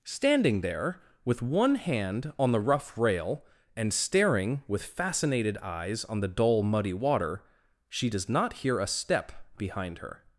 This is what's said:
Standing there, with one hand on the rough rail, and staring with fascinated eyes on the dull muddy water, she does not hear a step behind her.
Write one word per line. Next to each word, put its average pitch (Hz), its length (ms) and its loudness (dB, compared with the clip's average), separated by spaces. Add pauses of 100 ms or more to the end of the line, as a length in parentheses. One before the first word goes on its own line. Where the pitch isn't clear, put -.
Standing 233 580 4
there, 90 400 -4 (220)
with 120 180 0
one 196 340 4
hand 120 640 -2
on 127 120 4
the 113 80 4
rough 139 380 0
rail, 107 460 0 (320)
and 107 180 0
staring 139 760 2
with 101 160 -2
fascinated 127 760 -2
eyes 95 480 -6
on 107 140 -4
the 98 80 0
dull 113 360 2
muddy 104 300 0
water, 98 500 -2 (440)
she - 220 -2
does 98 200 -4
not 180 240 0
hear 123 260 -2
a 98 80 -2
step - 440 -4 (260)
behind 92 420 -6
her. - 240 -14 (140)